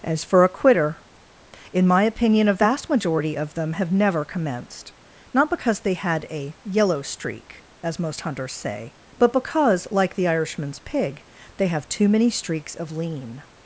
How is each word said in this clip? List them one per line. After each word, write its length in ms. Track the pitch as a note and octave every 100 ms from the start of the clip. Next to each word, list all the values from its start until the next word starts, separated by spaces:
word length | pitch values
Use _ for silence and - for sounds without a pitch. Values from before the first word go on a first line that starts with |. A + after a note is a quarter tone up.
As 200 | - D#3+
for 200 | - F#3
a 60 | F3+
quitter, 480 | - C4+ G#3 D3+ D#3+ - - - - - - -
in 160 | F#3 F3+
my 160 | F3+
opinion 440 | A3 A3 A#3 G#3+ G#3
a 60 |
vast 360 | G3 G#3+ C#4 -
majority 460 | C4+ F3 D#3+ D#3
of 180 | D3 D3+
them 200 | - D#3
have 180 | D#3+ F3
never 340 | F#3+ G3+ E3
commenced, 680 | D3 F3+ D#3 B2 - - - - - - -
not 160 | B3+ D4+
because 320 | - B3 G#3
they 120 | G3+
had 320 | F3+ F#3 D#3+ -
a 260 | D3+ C#3+ -
"yellow 380 | G#3 G3 G3+ D3
streak," 640 | C#3 - C3 A2 - - - -
as 160 | E3+ D#3
most 220 | E3 -
hunters 320 | E3 C3+ C3
say, 420 | - - G#2 A#2 - - -
but 140 | A#3+
because 560 | C4 C4 D#4+ C#4 F3+ -
like 240 | G3 F#3+
the 120 | - F3+
Irishman's 520 | E3 D#3 - C#3+ C3+
pig, 440 | - C#4+ D#3+ D3 - - - -
they 100 | F#3+
have 200 | D#3+ -
too 220 | - G#3
many 200 | G#3+ A#3
streaks 460 | - - D#3+ -
of 160 | - D#3+
lean. 520 | D#3+ E3 D3+ B2+ B2+ - -